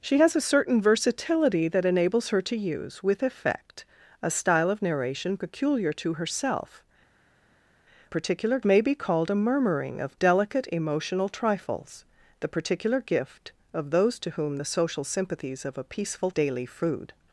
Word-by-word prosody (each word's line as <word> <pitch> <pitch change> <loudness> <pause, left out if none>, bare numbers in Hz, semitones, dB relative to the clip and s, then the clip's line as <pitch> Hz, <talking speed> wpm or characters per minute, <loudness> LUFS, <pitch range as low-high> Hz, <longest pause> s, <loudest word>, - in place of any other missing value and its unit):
She 280 -3 +3
has 325 +2 +7
a 315 - +3
certain 255 -4 +4
versatility 230 - +3
that 185 +2 +1
enables 180 +5 +3
her 200 -4 +2
to 235 +5 -3
use 185 -6 -6
with 200 +4 +1
effect 260 -1 -3 0.4
a - - -1
style 170 0 +3
of 210 +2 -4
narration 155 +2 -2
peculiar 195 - -1
to 165 +2 -4
herself, 170 - -3 1.2
particular 190 +10 -1
may 200 +1 +7
be 280 +4 +1
called 165 -9 0
a 200 - +1
murmuring 220 - +1
of 135 -1 -7
delicate 205 +8 +3
emotional 165 +4 -1
trifles, 205 -2 -4 0.3
the - - -4
particular 190 +10 -1
gift - - -4 0.2
of 145 -3 -5
those 205 +8 +3
to 175 - -5
whom 150 -3 -3
the 145 +1 -6
social 165 -4 -1
sympathies 150 -6 -4
of 135 -1 -7
a - - -5
peaceful 185 +4 -4
daily 140 -7 -1
food. 160 +3 -4
185 Hz, 150 wpm, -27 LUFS, 160-225 Hz, 1.2 s, has